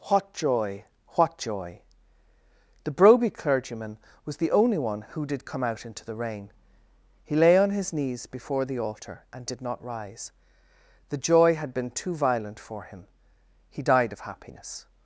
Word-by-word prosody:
What 195 0 +1
joy, 110 - -2 0.2
what 165 -1 +2
joy! 95 - -8 1.0
The 155 - -3
Broby 220 - +8
clergyman 120 - -3 0.3
was 150 -1 -8
the 165 0 0
only 220 -3 +4
one 105 -5 -4
who 150 +6 -7
did 140 -3 -6
come 130 - -6
out 115 -1 -3
into 110 -1 -12
the 115 - -9
rain. 110 -3 -7 0.7
He 150 - -5
lay 165 +3 +8
on 200 +1 +5
his 195 -3 -3
knees 130 -5 -4
before 135 +1 -4
the 130 -2 -6
altar 110 -2 -8
and 125 0 -14
did 125 +1 -7
not 120 -2 -7
rise. 115 -5 -10 0.8
The 145 - -4
joy 165 +4 +6
had 155 -4 -7
been 125 -1 -4
too 175 +8 -5
violent 115 -8 -1
for 105 -3 -12
him. 95 -2 -18 0.6
He - - -9
died 125 -4 +4
of 105 - -13
happiness. - - -13
130 Hz, 165 wpm, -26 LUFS, 110-165 Hz, 1.0 s, Broby